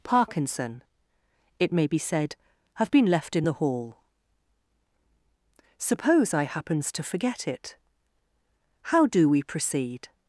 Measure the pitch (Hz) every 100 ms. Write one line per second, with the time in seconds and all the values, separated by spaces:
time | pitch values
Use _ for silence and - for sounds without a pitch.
0 | - 247 220 170 139 - 120 117 _ _
1 | _ _ _ _ _ _ 180 175 151 156
2 | - 160 151 - _ _ _ - 226 285
3 | 214 175 - 170 160 139 151 123 117 -
4 | _ _ _ _ _ _ _ _ _ _
5 | _ _ _ _ _ _ _ _ - 240
6 | 285 330 226 156 143 160 - 160 - -
7 | - 185 247 240 - 123 - - _ _
8 | _ _ _ _ _ _ _ _ - 330
9 | 285 190 151 143 - 160 - 143 123 123
10 | - _